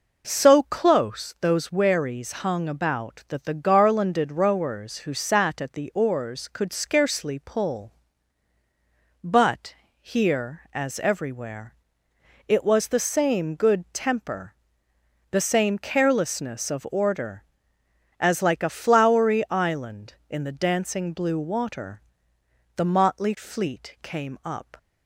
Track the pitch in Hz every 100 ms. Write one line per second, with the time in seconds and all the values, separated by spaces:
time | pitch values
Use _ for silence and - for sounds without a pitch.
0 | _ _ - - 277 285 - - 349 277
1 | 110 - - - 170 170 - 180 196 180
2 | 135 123 120 - 196 175 165 147 170 127
3 | 113 - _ 147 - 156 190 196 214 220
4 | 196 165 147 147 196 196 151 107 107 -
5 | 156 139 - 208 175 - 139 - 147 -
6 | 220 160 120 127 - - 190 - - 302
7 | 285 - 147 139 - 226 190 117 104 _
8 | _ _ _ _ _ _ _ _ _ _
9 | _ _ 175 233 214 - - _ _ _
10 | - 240 202 135 120 160 _ - 135 -
11 | 202 202 147 123 117 107 113 _ _ _
12 | _ _ _ _ - 208 202 220 - 240
13 | - - 285 214 160 156 220 196 175 -
14 | 262 247 - 101 98 _ _ _ _ _
15 | _ _ _ 190 - 233 208 202 - 277
16 | 269 247 160 - 135 113 - 143 - 190
17 | 202 190 113 98 _ _ _ _ _ _
18 | _ _ 175 175 180 165 160 - - 233
19 | 226 233 226 220 220 190 175 156 120 104
20 | 104 _ _ 151 139 139 180 180 185 190
21 | 180 165 175 160 151 220 240 - 98 104
22 | _ _ _ _ _ _ _ - 175 185
23 | 190 - 208 208 - - 151 127 - -
24 | - 165 139 131 165 139 - - _ _